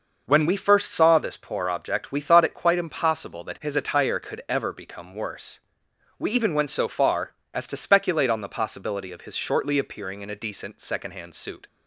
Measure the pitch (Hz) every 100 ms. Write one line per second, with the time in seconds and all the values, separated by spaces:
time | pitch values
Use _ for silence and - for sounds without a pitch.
0 | _ _ - 151 156 196 - 202 - -
1 | 165 165 107 - - 104 90 87 - 104
2 | - 143 147 170 156 - 170 175 165 -
3 | 165 156 98 85 87 87 147 139 - 143
4 | 135 95 - 110 - 131 110 - 85 -
5 | 90 98 104 - - - _ _ _ _
6 | _ _ 165 226 208 147 147 - 113 -
7 | 135 87 92 _ _ 123 - 139 - 196
8 | 190 156 131 113 101 - 110 - 104 101
9 | 95 87 - - - 143 139 143 131 -
10 | 95 98 101 104 110 101 101 - - 101
11 | 95 90 87 - - 85 - _